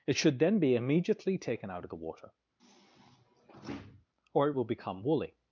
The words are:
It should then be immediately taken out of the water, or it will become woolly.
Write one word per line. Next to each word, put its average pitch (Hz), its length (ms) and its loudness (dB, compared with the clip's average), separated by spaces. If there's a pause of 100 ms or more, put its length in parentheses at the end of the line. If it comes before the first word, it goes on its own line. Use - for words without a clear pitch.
It 131 80 2
should 139 240 2
then 190 200 4
be 135 160 4
immediately 175 640 0
taken 110 320 -6
out 90 140 -8
of - 60 -16
the 95 60 -10
water, 80 360 -12 (2000)
or 143 160 4
it 147 80 -2
will 127 100 0
become 104 400 -6
woolly. 120 320 -2 (180)